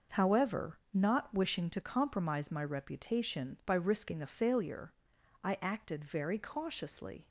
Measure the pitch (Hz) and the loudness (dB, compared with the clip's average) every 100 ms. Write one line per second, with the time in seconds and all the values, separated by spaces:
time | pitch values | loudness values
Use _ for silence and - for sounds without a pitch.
0 | _ - 190 214 269 170 - - _ 196 | _ 4 6 6 4 0 -4 -10 _ 2
1 | 202 254 - 196 190 - 170 190 - 247 | 4 4 2 0 2 0 -2 -4 -2 0
2 | 285 202 165 147 147 156 147 139 - 139 | 0 0 0 -2 -2 -4 -2 -4 -6 -10
3 | - 233 226 156 131 - - 185 175 214 | -2 0 0 -4 -6 -6 0 2 4 0
4 | - 165 147 - 226 254 156 - - _ | -2 -6 -6 0 2 4 0 -6 -12 _
5 | _ _ _ _ 190 196 180 214 - 151 | _ _ _ _ -4 -2 -2 -4 -6 -8
6 | 147 160 147 214 - 294 320 - 147 - | -4 -2 -2 -4 -4 -6 -6 -6 -8 -8
7 | 95 - - | -10 -12 -14